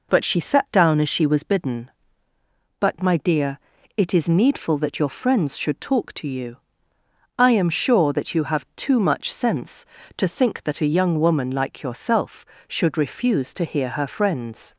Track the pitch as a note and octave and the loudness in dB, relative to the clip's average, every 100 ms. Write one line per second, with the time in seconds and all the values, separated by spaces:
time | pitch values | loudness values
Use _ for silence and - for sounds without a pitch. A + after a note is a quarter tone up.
0 | _ F#3 - F3 - C#4+ - G3+ E3+ D3+ | _ 0 2 -2 2 0 2 4 4 4
1 | D3 - D3+ D3 - G3 C#3 A#2+ A#2+ _ | 0 0 2 2 0 -2 -2 -6 -8 _
2 | _ _ _ _ _ _ _ _ G3 - | _ _ _ _ _ _ _ _ -2 0
3 | F#3 E3+ - D#3+ C#3 C#3 _ _ _ - | 0 0 2 0 0 -6 _ _ _ -2
4 | F3+ F3+ D#3+ E3 B3+ - - D3 D3+ - | 2 2 2 4 4 0 -2 -2 -2 -2
5 | D3 - B3+ B3+ D3 - - C#3+ - C4 | -4 -2 0 2 0 -2 -4 -4 0 -2
6 | - - D3 C3 A#2+ A#2+ _ _ _ _ | -2 -10 -8 -6 -8 -12 _ _ _ _
7 | _ _ _ - B3+ A3+ F3 - - A3+ | _ _ _ 2 4 4 2 0 2 4
8 | D3 C#3+ - E3 D3 D3+ - - - B3+ | 4 0 -2 -4 -2 -4 -6 -8 0 2
9 | F3+ C#3 - - A#3+ D3+ - - - - | 2 0 -4 -2 -2 -2 -6 -14 -16 -20
10 | - - F3 - B3+ - - - D3+ E3 | -18 -4 -4 0 0 0 -6 -2 0 2
11 | F#3 D#3+ E3 D#3 B2+ C3+ C3+ - C3 A#2 | 2 2 2 2 -2 -2 -4 -4 -8 -8
12 | - A3+ B2 - - - _ - D#3+ D#3 | 0 0 -2 -12 -20 -20 _ -2 0 0
13 | C#3+ - B3 G3+ B2+ - E3 D3+ B2+ B2 | -4 -2 0 0 -2 -6 -4 -2 -4 -4
14 | C#3 - G3+ C#3+ A#2+ - - | -6 -2 -2 0 -6 -10 -12